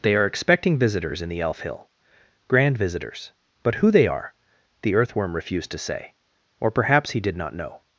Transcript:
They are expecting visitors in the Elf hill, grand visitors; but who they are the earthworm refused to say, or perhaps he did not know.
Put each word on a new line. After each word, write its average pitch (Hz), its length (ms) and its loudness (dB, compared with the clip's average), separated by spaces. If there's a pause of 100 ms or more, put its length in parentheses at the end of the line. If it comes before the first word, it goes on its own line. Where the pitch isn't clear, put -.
They 104 140 2
are 104 100 4
expecting 175 540 2
visitors 87 420 0
in 85 80 -8
the 85 120 -6
Elf 80 200 -4
hill, - 280 -10 (580)
grand 131 300 4
visitors; 87 540 -6 (320)
but 117 120 2
who 214 160 4
they 165 160 6
are 71 280 -4 (480)
the 98 120 2
earthworm 101 420 0
refused 82 360 -6
to 78 60 -8
say, - 360 -8 (460)
or 113 100 0
perhaps 123 400 2
he 117 100 -4
did 95 160 -4
not 82 180 -8
know. 82 280 -12 (160)